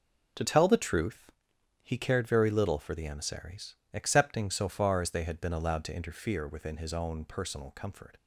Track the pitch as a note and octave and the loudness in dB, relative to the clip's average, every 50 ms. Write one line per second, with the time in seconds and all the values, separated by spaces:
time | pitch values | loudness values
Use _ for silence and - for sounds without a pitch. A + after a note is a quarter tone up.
0 | _ _ _ _ _ _ _ - A2 - - D3+ E3+ F#3+ A#3 A3+ - - - E2+ | _ _ _ _ _ _ _ -4 -4 4 6 6 8 8 6 4 4 2 2 2
1 | D#2 - - - - - _ _ _ _ _ _ _ _ _ _ _ - B2+ A#2 | 2 0 -4 -10 -20 -20 _ _ _ _ _ _ _ _ _ _ _ -6 -4 -4
2 | - - B2+ B2 A#2+ A#2 A#2+ A2+ A2 A2 G#2 G#2+ G#2 F2+ D2+ D2 - - D#2+ E2 | 0 2 2 2 2 2 4 4 4 4 4 4 4 4 2 0 -2 -6 -6 -6
3 | E2 D2+ D2 D2+ D2+ - - - - E2 F2+ G2+ - - - _ _ _ - G#2 | -6 -8 -8 -6 -6 -6 -8 -8 -12 -14 -14 -14 -14 -16 -18 _ _ _ -12 -6
4 | - - - D3 C#3+ - - A#2 G#2 F#2+ - - G#2 F2+ - - G#2 G2 F#2+ F2+ | -4 4 4 4 4 4 -2 -4 -4 -4 -2 -2 -2 -4 0 0 2 2 2 2
5 | F2 - - E2+ E2 E2+ D#2+ - - F2 E2+ D#2+ E2 E2 D#2+ D#2+ - - D#2 F2 | 0 0 -2 -4 -4 -4 -6 -4 -4 -4 -2 0 0 0 -2 -2 -4 -6 -8 -8
6 | E2+ E2 D#2+ - - A#2 G#2 E2 D2+ C#2+ D#2+ D#2 - D#2 D#2 D2+ D#2+ D#2 E2+ E2+ | -8 -8 -10 -6 -4 -2 -2 -2 -4 -6 -10 -8 -8 -8 -8 -6 -6 -4 -4 -4
7 | E2+ E2 D#2+ D#2 D#2 - - - F2+ - - D2+ C#2 C#2+ _ - - G2 - - | -4 -4 -4 -6 -8 -8 -6 -6 -6 -6 -8 -10 -12 -12 _ -10 -10 -10 -10 -12
8 | - - - _ _ | -18 -20 -20 _ _